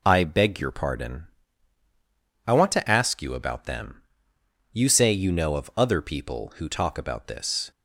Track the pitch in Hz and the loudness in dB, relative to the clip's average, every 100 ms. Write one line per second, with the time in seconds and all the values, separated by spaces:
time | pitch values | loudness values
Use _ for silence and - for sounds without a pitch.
0 | 101 92 85 82 104 90 67 - 71 64 | 6 4 4 2 2 0 -8 -4 -4 -4
1 | 60 65 82 _ _ _ _ _ _ _ | -8 -10 -14 _ _ _ _ _ _ _
2 | _ _ _ _ - 127 196 - 110 110 | _ _ _ _ 2 4 4 0 2 2
3 | 123 - 135 123 - - - 62 55 - | 2 -4 -6 -6 -6 -6 -8 -10 -10 -16
4 | _ _ _ _ _ _ _ 113 127 - | _ _ _ _ _ _ _ -2 2 4
5 | 117 98 95 85 78 73 - - 123 90 | 4 4 0 0 0 -2 -4 0 2 2
6 | - 76 - 58 52 - 78 - 85 - | -2 -8 -6 -10 -10 -10 -8 -4 -4 -4
7 | - 57 - 55 - - - _ | -6 -8 -8 -8 -6 -6 -8 _